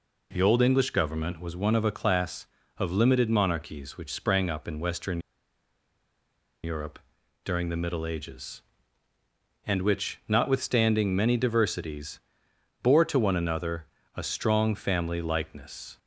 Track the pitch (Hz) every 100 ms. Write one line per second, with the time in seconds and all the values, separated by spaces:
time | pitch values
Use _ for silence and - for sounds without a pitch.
0 | _ _ _ 90 95 120 123 131 127 98
1 | 76 78 82 82 87 85 104 113 110 -
2 | 107 92 87 - - _ _ - 90 92
3 | 123 127 113 110 95 82 - 76 69 -
4 | 80 - - 98 90 78 - 78 87 87
5 | - 85 - _ _ _ _ _ _ _
6 | _ _ _ _ _ _ 82 80 76 -
7 | _ _ _ _ - 87 87 85 85 82
8 | 82 80 76 - - - _ _ _ _
9 | _ _ _ _ _ _ - 98 95 98
10 | - - - 107 135 131 - 120 113 107
11 | 101 92 113 120 120 113 107 - 78 73
12 | 76 - _ _ _ _ _ _ 127 151
13 | 160 139 104 92 85 80 85 82 - _
14 | _ - - - 110 107 110 104 - 90
15 | 85 85 82 80 80 71 67 - - -